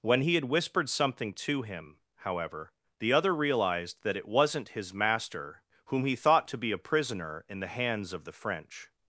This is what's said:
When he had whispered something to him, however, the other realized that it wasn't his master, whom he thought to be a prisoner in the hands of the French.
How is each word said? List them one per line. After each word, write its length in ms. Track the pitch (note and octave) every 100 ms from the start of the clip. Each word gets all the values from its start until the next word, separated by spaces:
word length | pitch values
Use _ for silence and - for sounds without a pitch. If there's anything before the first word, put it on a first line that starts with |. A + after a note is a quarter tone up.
When 200 | A2 B2+
he 140 | D3+
had 120 | E3+ C3
whispered 420 | D#3 - F#3 C#3+
something 460 | - C#3 - A2
to 280 | - - C#3+
him, 380 | A2 F2+ D2+ D2+ _ _
however, 560 | G2 F2+ D#2+ D#2 D2+ _ _ _
the 120 | A2
other 220 | C#3 F#3+
realized 680 | E3 C#3+ B2+ F#2+ F2 F2 -
that 120 | G#2+ G2
it 120 | G2+
wasn't 420 | A#2 D3 D3+ G#2+
his 240 | A2+ F2+
master, 680 | G2 G#2+ A2+ - F2 D2 D#2+ _ _ -
whom 200 | C3 C3+
he 100 | B2
thought 320 | D3+ D#3 -
to 100 | B2
be 140 | A2+
a 60 | F#2+
prisoner 640 | - D#3 C3 G2+ D#2+ D#2 -
in 120 | F#2+
the 80 | F#2+
hands 460 | A#2+ B2 A2 F2
of 100 | F2
the 80 | D2+
French. 580 | - A2+ E2+ D2 - - _